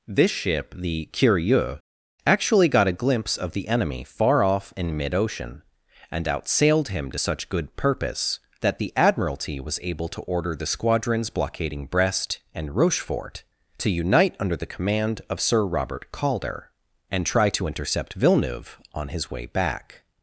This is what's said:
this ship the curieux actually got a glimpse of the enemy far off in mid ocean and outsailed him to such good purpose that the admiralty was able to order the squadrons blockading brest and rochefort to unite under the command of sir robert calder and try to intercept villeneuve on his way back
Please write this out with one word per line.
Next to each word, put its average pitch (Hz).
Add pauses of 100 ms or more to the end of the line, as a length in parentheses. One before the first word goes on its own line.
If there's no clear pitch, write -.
this 135
ship -
the 82
curieux 92 (480)
actually 185
got 113
a 92
glimpse 120
of 90
the -
enemy 82
far 127
off 98
in 85
mid 71
ocean 78 (480)
and 80
outsailed 147
him 73
to -
such -
good 82
purpose - (220)
that 101
the 104
admiralty 98
was 71
able 85
to -
order 87
the 78
squadrons 113
blockading 73
brest - (160)
and 76
rochefort - (360)
to 110
unite 98
under 87
the 82
command 107
of 90
sir 110
robert 67
calder - (400)
and 90
try 107
to -
intercept 76
villeneuve 92 (140)
on 73
his 78
way 60
back - (200)